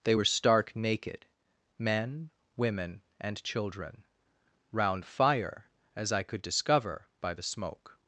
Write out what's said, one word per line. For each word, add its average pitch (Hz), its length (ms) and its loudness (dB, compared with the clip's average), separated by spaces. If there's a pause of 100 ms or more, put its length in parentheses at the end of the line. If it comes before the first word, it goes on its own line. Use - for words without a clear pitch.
They 113 120 6
were 104 120 4
stark - 500 4
naked, 110 500 -4 (520)
men, 113 520 -2 (260)
women, 98 460 -2 (180)
and 104 240 -6
children, 98 600 -6 (680)
round 98 340 0
fire, 131 600 2 (300)
as 107 180 -2
I 98 100 0
could 98 200 -6
discover 110 640 0 (140)
by 87 120 -4
the 87 100 -10
smoke. - 540 -10 (100)